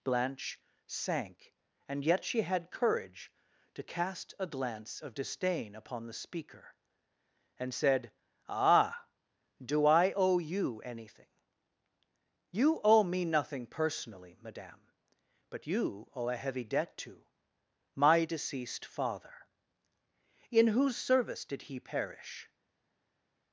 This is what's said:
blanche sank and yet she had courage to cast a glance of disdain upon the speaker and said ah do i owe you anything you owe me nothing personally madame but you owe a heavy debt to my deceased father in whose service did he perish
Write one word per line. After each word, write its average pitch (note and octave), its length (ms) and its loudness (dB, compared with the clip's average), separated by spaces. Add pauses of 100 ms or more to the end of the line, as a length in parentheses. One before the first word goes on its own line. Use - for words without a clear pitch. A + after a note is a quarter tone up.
blanche C3 580 -2 (260)
sank - 640 -6 (340)
and C#3 180 -4
yet E3 200 4
she A#3 160 0
had E3+ 300 -2
courage A2+ 600 -2 (420)
to C#3 100 -10
cast - 560 -6
a F#3+ 80 -2
glance B2+ 540 -6
of C3+ 160 -12
disdain C3+ 600 -4
upon A#2 320 -8
the A2+ 60 -10
speaker - 640 -12 (840)
and B2+ 140 -4
said C3+ 400 2 (340)
ah B2+ 600 4 (560)
do D3 220 2
i E3+ 280 6
owe F#3 260 4
you D#3 420 -2
anything A2+ 460 -12 (1200)
you D4 320 4
owe G#3+ 200 8
me F3+ 220 0
nothing D3 420 0
personally G2 760 -4
madame G#2 500 -14 (600)
but - 160 -10
you D3 480 -4
owe A#2+ 140 -2
a B2 80 -2
heavy B2+ 260 -4
debt C3+ 360 -2
to - 280 -16 (680)
my D#3+ 280 6
deceased D3 640 -6
father - 640 -6 (1040)
in A3+ 160 6
whose B3 280 2
service G#3+ 480 0
did - 200 -8
he C3 160 -8
perish - 680 -6 (1040)